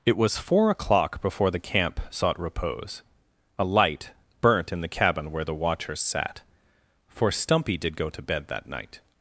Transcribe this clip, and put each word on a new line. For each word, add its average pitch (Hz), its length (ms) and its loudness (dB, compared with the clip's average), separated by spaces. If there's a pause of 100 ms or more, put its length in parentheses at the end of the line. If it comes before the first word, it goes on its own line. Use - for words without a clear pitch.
It 95 140 4
was 110 200 2
four 214 340 4
o'clock - 500 2
before 98 300 0
the 87 80 -4
camp 87 400 0 (100)
sought - 300 0
repose. - 640 -6 (540)
A 98 80 0
light 92 460 2 (320)
burnt 107 280 4
in 85 120 -4
the 85 60 -4
cabin 78 420 0
where 80 140 -4
the 78 100 -4
watchers 80 460 -4
sat, - 420 -6 (680)
for 107 220 0
Stumpy 127 480 -2
did 80 180 -4
go 78 140 -4
to - 100 -14
bed 71 280 -6
that - 200 -8
night. 58 320 -12 (200)